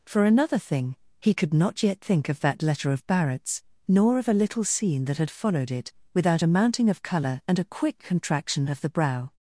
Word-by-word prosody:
For 205 Hz, -1 st, +2 dB
another 270 Hz, +7 st, +4 dB
thing, 130 Hz, -, -4 dB, 0.2 s
he 215 Hz, -, +3 dB
could 185 Hz, -5 st, -2 dB
not 175 Hz, +8 st, +2 dB
yet 195 Hz, -3 st, +1 dB
think 165 Hz, -, 0 dB
of 145 Hz, -1 st, -3 dB
that 145 Hz, +2 st, 0 dB
letter 150 Hz, -2 st, 0 dB
of 135 Hz, -1 st, -3 dB
Barrett's, 155 Hz, -8 st, -1 dB, 0.3 s
nor 210 Hz, +6 st, +5 dB
of 250 Hz, -, -5 dB
a 230 Hz, -, +4 dB
little 210 Hz, +2 st, +1 dB
scene 175 Hz, -9 st, 0 dB
that 140 Hz, +1 st, -3 dB
had 160 Hz, -2 st, -1 dB
followed 155 Hz, -, -2 dB
it, 125 Hz, -2 st, -7 dB, 0.2 s
without 175 Hz, -2 st, +2 dB
a 170 Hz, -, +3 dB
mounting 230 Hz, +6 st, +4 dB
of 190 Hz, -, -2 dB
colour 135 Hz, -7 st, -2 dB
and 185 Hz, 0 st, +2 dB
a 180 Hz, -, -1 dB
quick 310 Hz, -, -4 dB
contraction 155 Hz, -4 st, -2 dB
of 140 Hz, -2 st, -5 dB
the 160 Hz, -, -2 dB
brow. 135 Hz, -4 st, -2 dB
170 Hz, 215 wpm, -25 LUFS, 145-210 Hz, 0.3 s, nor